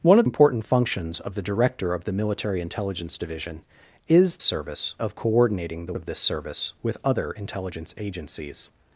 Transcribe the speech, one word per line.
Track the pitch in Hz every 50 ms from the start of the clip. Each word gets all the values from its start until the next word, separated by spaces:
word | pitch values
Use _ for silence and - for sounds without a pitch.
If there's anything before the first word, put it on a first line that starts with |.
| -
One | 165 196
of | 226
important | 226 - - - 147 147 127 113 107
functions | - 131 123 123 - - 98 85 82 82 -
of | - 101 92
the | 101
Director | 87 101 101 104 120 127 - - 98 87 87
of | 87
the | - -
Military | 92 98 107 107 104 - - 107 98 90
Intelligence | 85 85 - - 101 98 95 87 85 80 -
Division | - - 80 82 80 - 82 80 80 _ _ _ _ - _ _ _ _ -
is | 165 175 190 180 - -
service | - - 101 78 73 78 73 - - - -
of | - 117 104 -
coordinating | - - 113 110 120 120 113 104 90 85 82 82 82 87
the | 90 87
of | 80 80
this | 85 80 -
service | - - 87 78 76 76 73 - - - _ _ -
with | 113 107 -
other | - 139 127 113 80 78
intelligence | 87 107 101 - - 98 92 92 82 82 80 - -
agencies. | - 107 101 90 87 76 73 - - 76 71 69 - - - _ _ _ _ _